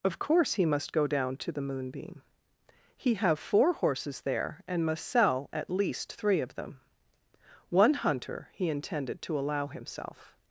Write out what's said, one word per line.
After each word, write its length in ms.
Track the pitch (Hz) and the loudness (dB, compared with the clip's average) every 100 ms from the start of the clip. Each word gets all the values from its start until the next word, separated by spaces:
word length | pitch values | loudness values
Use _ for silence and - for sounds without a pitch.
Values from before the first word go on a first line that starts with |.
Of 140 | 196 - | 0 -2
course 380 | - 339 302 | 2 4 4
he 100 | - | 2
must 280 | 165 147 - | 2 2 0
go 120 | 156 | 0
down 320 | 147 143 131 135 | 2 2 0 -2
to 140 | - | -6
the 100 | 147 | -4
Moonbeam. 600 | 139 135 131 139 - 135 _ _ _ _ _ _ _ | -4 -4 -6 -8 -12 -14 _ _ _ _ _ _ _
He 200 | _ 247 | _ 0
have 240 | 208 202 151 | 4 2 2
four 340 | - 208 311 | 4 4 4
horses 480 | 320 165 131 147 135 | 4 0 0 -6 -6
there, 400 | 139 117 76 151 - | -2 -2 -2 -6 -4
and 180 | 175 | -2
must 200 | 160 156 | 0 -2
sell 460 | - 247 196 131 143 | 0 2 4 2 -4
at 180 | 160 - | -8 -4
least 420 | 190 196 127 - | -2 -2 -2 -10
three 280 | - 208 180 | -4 0 2
of 140 | 127 | 0
them. 260 | - 139 131 _ _ _ _ _ _ - - _ | -6 -10 -12 _ _ _ _ _ _ -20 -20 _
One 260 | 175 226 | 4 4
hunter 540 | 285 202 131 - 110 - | 4 0 0 -4 -10 -10
he 160 | - 175 | -4 -2
intended 520 | 147 - 156 123 - | -2 -2 -4 -4 -6
to 160 | - 151 | -4 -2
allow 280 | 143 147 143 | 0 -2 -4
himself. 680 | 127 - - - - - _ _ | -8 -10 -10 -10 -12 -20 _ _